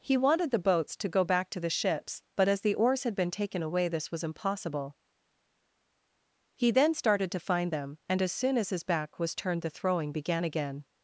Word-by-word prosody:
He 270 -1 +3
wanted 305 +6 +3
the 235 - +2
boats 175 -5 +1
to 205 - -2
go 190 +1 +3
back 180 +1 +1
to - - -4
the 170 -1 -2
ships, 160 -1 -1
but 190 -1 +4
as 200 0 +2
the 210 -1 +2
oars 255 +5 +3
had 240 -4 -1
been 185 -3 0
taken 195 -1 -3
away 175 +3 0
this 165 -2 -4
was 165 0 -4
impossible. 160 -5 -4 1.6
He 240 -3 +2
then 275 +7 +5
started 205 - +2
to 185 - -2
find 175 0 0
them, 145 -2 -5
and 185 0 +2
as 185 - 0
soon 260 0 +1
as 210 -4 0
his 180 -3 -2
back 160 -4 -2
was 165 -1 -1
turned 175 -2 -2
the 165 - -3
throwing 165 -2 -1
began 165 +3 -2
again. 145 -3 -3
180 Hz, 210 wpm, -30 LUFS, 165-205 Hz, 1.6 s, then